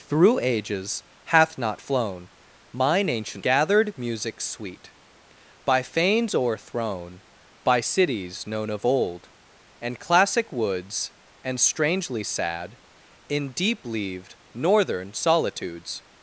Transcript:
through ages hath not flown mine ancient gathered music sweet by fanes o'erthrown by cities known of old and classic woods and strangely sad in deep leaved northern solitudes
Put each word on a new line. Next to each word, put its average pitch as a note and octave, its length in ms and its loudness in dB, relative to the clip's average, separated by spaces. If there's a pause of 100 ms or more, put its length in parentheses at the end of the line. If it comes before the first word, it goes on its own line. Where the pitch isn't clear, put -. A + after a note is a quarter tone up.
through F3+ 380 4
ages G#2 640 -2 (220)
hath D#3+ 320 4
not A2+ 220 -2
flown G2+ 500 -4 (440)
mine D#3 340 2
ancient A2 380 -4
gathered D#3+ 580 2
music A#2 440 -4
sweet - 500 -8 (720)
by C3 180 2
fanes G3+ 520 0
o'erthrown G#2+ 880 -2 (420)
by B2 160 4
cities A2+ 680 0
known G#2+ 220 -4
of G#2+ 160 -4
old A2+ 460 0 (500)
and B2 180 -6
classic G3 540 2
woods G2 600 -4 (280)
and C3 160 -4
strangely D#3 680 0
sad F2 540 -6 (520)
in C#3+ 220 -4
deep G#3 340 -2
leaved G2 520 -6 (180)
northern B2 580 0
solitudes G2+ 880 -2 (220)